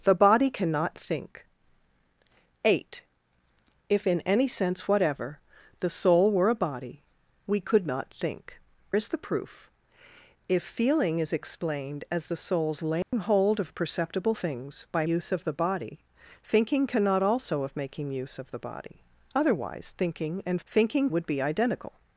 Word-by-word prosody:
THE 195 -1 +7
BODY 215 +8 +7
CANNOT 165 - -1
THINK. - - -7 1.2
Eight. - - +2 0.8
If, 205 0 +2
in 175 -3 +3
any 210 - +3
sense 185 -7 -2
whatever, 150 -9 +1 0.4
the 180 - -1
soul 180 +3 +5
were 190 +1 +4
a 235 - +3
body, 140 - -5 0.4
we 205 0 +1
could 205 0 +3
not 130 -2 -4
think. - - -7 0.4
Is 210 +1 +2
the 330 - -3
proof. - - -6 0.8
If 180 -1 +2
feeling 240 - +1
is 160 +1 -2
explained 145 -2 -4
as 170 -2 -2
the 170 - -3
soul's 160 -3 -1
laying 170 +9 -1
hold 205 +1 +3
of 170 - -6
perceptible 175 +6 0
things 140 - -6
by 165 -3 +1
use 170 +3 -1
of 180 -5 -1
the 155 - -2
body, 175 +4 -2 0.4
thinking 245 +6 +2
cannot 200 -5 +2
also 195 - +1
of 135 +1 -6
making 140 0 -6
use 130 0 -7
of 130 - -12
the - - -8
body. - - -11 0.4
Otherwise, - - 0
thinking 170 +1 -3
and 180 0 -1
thinking 265 +6 +2
would 170 0 -1
be 150 -5 -2
identical. 155 - -1
180 Hz, 150 wpm, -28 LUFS, 155-205 Hz, 1.2 s, THE